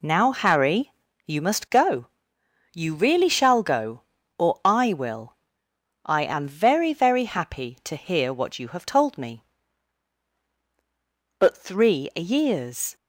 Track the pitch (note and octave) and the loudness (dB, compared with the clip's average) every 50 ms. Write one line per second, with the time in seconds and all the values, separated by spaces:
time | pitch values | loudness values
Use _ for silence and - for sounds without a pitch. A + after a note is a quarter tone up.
0 | - D3+ D#3 F3+ A3+ C4 B3+ - - G3 E3 D3 C3+ C#3 E3+ A3+ C#4 _ _ _ | -2 0 0 2 2 2 0 0 2 4 4 4 4 2 2 0 -4 _ _ _
1 | _ _ _ _ _ - D#3 D3 D3+ F#3 G#3+ - - _ - B3 D#4 F#4+ D4 B2 | _ _ _ _ _ -6 -6 -4 -2 -2 -4 -4 -4 _ 2 4 4 4 0 -4
2 | B2 _ _ _ _ _ _ _ _ _ _ _ _ _ _ E3 E3 D#3+ D#3 D3+ | -6 _ _ _ _ _ _ _ _ _ _ _ _ _ _ -6 -6 -4 0 0
3 | G3 C4+ E4 F4+ F4+ E4+ - - C4+ C4 B3 A#3 G3 - C#3 A#2 A2 A2 A2+ A#2+ | 2 2 4 2 2 0 2 2 4 4 4 4 2 0 -2 -2 -2 -6 -10 -12
4 | _ _ _ _ _ _ _ - E3+ E3+ - - _ F#3+ G#3+ A#3+ B3+ A#3 F#3+ C#3 | _ _ _ _ _ _ _ 0 0 0 0 0 _ 0 2 2 0 0 -2 -4
5 | C3 A#2 A2 A2+ A2+ A2+ _ _ _ _ _ _ _ _ _ _ _ _ _ _ | -4 -6 -8 -10 -12 -18 _ _ _ _ _ _ _ _ _ _ _ _ _ _
6 | _ - D#3 D3+ D3 - - D3+ C#3+ C#3 C#3 D3+ G#3 A#3+ C#4+ E4 E4+ D#4+ D4 - | _ -2 -2 0 0 -2 -4 -6 -6 -8 -4 2 2 4 4 4 0 -2 0 2
7 | C4 B3+ B3 B3+ B3 A3 - F#3 D#3+ _ - - B2+ A#2+ B2+ _ _ - D#3 D3 | 2 2 2 0 -2 -4 -4 -6 -6 _ -8 -10 -10 -12 -12 _ _ -10 -10 -10
8 | - - F#3 D#3+ C3 B2+ C3+ B2 B2+ - - - B2 A2+ A#2+ F3 - - - - | -6 -2 -2 0 0 -2 -2 -4 -6 -6 -6 -12 -12 -12 -12 -12 -12 0 2 2
9 | D4 C#4+ - - B2+ A#2 A2+ A2 _ _ _ _ _ _ _ _ _ _ _ _ | 2 2 -2 -8 -12 -12 -12 -16 _ _ _ _ _ _ _ _ _ _ _ _
10 | _ _ _ _ _ _ _ _ _ _ _ _ _ _ _ _ _ _ _ _ | _ _ _ _ _ _ _ _ _ _ _ _ _ _ _ _ _ _ _ _
11 | _ _ _ _ _ _ _ _ G3 F3 - - - - F#3+ G3 A3+ A3+ F#3 C3+ | _ _ _ _ _ _ _ _ 2 2 2 0 -16 -8 0 2 2 2 2 0
12 | C#3 - _ - E3+ F3 B3 D4 D#4 C#4 G#3+ D3 B2 B2 A#2+ - - - - _ | -4 -8 _ -10 -6 -2 -2 0 0 0 -2 -2 -4 -8 -8 -8 -10 -10 -10 _
13 | _ | _